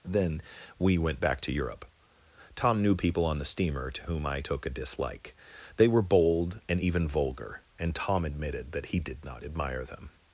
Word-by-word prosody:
Then 90 -4 0 0.4
we 95 0 +4
went 80 -2 -1
back - - +1
to - - +1
Europe. - - -4 0.7
Tom 115 -4 +3
knew 100 -1 +5
people 85 -1 +1
on 80 -2 0
the 75 - -5
steamer 70 -7 +2
to - - -5
whom 80 -3 -4
I 70 -1 -2
took 70 - -4
a - - -3
dislike. - - -4 0.4
They 110 - +8
were 115 -1 +5
bold 85 +1 +4
and 90 0 +1
even 90 -2 +1
vulgar, 70 -3 -3
and 85 0 -2
Tom 95 -2 +1
admitted 75 -1 -6
that - - -5
he 90 - -1
did 65 -6 -9
not 65 -2 -12
admire 70 -4 -5
them. - - -15
85 Hz, 190 wpm, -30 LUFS, 75-90 Hz, 0.7 s, They